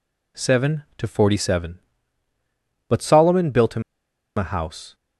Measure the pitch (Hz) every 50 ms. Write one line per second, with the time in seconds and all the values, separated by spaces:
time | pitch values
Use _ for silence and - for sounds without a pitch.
0 | _ _ _ _ _ _ _ - - - 131 120 131 147 156 151 - _ _ -
1 | - 107 - - 107 98 104 98 - - 92 87 82 85 90 - _ _ _ _
2 | _ _ _ _ _ _ _ _ _ _ _ _ _ _ _ _ _ _ 120 -
3 | - - 156 151 160 175 175 185 180 151 110 123 117 110 - 113 113 _ _ _
4 | _ _ _ _ _ _ _ 107 95 87 101 87 82 80 - - - - _ _
5 | _ _ _